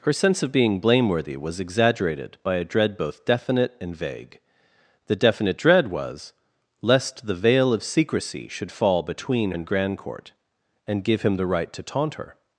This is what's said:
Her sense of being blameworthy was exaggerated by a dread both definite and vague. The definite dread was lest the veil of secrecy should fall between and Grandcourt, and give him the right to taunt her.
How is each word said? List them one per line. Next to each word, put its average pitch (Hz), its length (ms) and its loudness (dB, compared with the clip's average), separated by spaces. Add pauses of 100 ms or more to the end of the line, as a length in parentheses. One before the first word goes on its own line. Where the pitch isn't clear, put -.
Her 151 120 0
sense 190 280 2
of 131 100 -2
being 117 280 4
blameworthy 95 580 2
was 80 220 -8
exaggerated 90 800 0
by 92 140 -2
a 87 100 -2
dread 107 320 0
both 73 260 -6
definite 123 560 0
and 87 160 -10
vague. 65 440 -10 (680)
The 110 100 0
definite 101 420 2
dread 160 340 4
was 67 420 -8 (500)
lest 120 440 0
the 98 80 -2
veil 123 380 4
of 104 100 -2
secrecy - 640 -2
should - 240 -10
fall 92 320 2
between 101 480 -2
and 85 160 -6
Grandcourt, 98 640 -4 (560)
and 104 160 -4
give 110 180 0
him 104 140 2
the 92 100 -2
right 87 260 -2
to - 120 -14
taunt 147 320 -4
her. - 240 -14 (180)